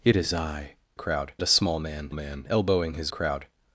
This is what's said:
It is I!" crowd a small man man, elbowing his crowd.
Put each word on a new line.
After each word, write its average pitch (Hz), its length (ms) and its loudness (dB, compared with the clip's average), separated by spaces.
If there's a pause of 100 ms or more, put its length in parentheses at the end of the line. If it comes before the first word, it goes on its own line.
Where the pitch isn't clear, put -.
It 117 120 6
is 87 180 2
I!" 76 440 -6 (180)
crowd 71 440 -4
a - 160 4
small 82 220 2
man 76 340 -6
man, 71 380 -8
elbowing 92 460 2
his 78 180 -6
crowd. 71 360 -4 (300)